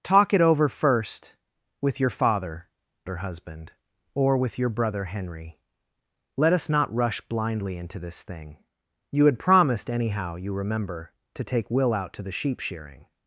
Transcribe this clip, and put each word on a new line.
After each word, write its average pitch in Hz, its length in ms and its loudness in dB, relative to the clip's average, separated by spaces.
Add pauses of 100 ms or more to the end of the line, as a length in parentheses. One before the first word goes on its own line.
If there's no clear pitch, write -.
"Talk 196 300 4
it 180 80 6
over 156 260 6
first - 680 0 (440)
with 139 200 -2
your 131 100 2
father, 92 600 -2 (400)
Her 90 80 -4
husband, 82 560 -10 (420)
"or 135 220 2
with 127 220 -2
your 123 100 0
brother 107 360 -2
Henry. 85 540 -8 (800)
Let 156 160 4
us 180 160 0
not 147 240 0
rush 117 280 0
blindly 110 560 -4
into 87 220 -8
this 85 240 -8
thing. 78 400 -12 (480)
You 147 160 4
had 131 120 4
promised 165 520 4
anyhow, 104 460 -2
you 95 160 -6
remember, 98 600 -4 (220)
to 113 100 -6
take 120 240 -2
Will 123 240 2
out 95 220 -2
to - 80 -8
the 92 80 -6
sheep 135 280 -4
shearing." 73 480 -10 (200)